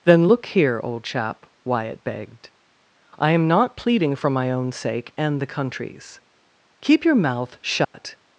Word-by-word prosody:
"Then 170 0 +8
look 235 +5 +4
here, 135 - +2
old 115 -1 -7
chap," - - -5 0.2
Wyatt 115 -3 -4
begged, 115 -1 -10 0.7
"I 150 +2 +3
am 165 -1 +3
not 205 +10 +3
pleading 170 -13 +1
for 145 +2 0
my 130 -1 0
own 125 0 -2
sake, 120 -1 -6
and 150 -2 -1
the 140 - -3
country's. 135 -3 -8 0.6
Keep 310 +4 +4
your 320 -4 +5
mouth 125 - -1
shut. - - -3
140 Hz, 155 wpm, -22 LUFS, 125-170 Hz, 0.7 s, Then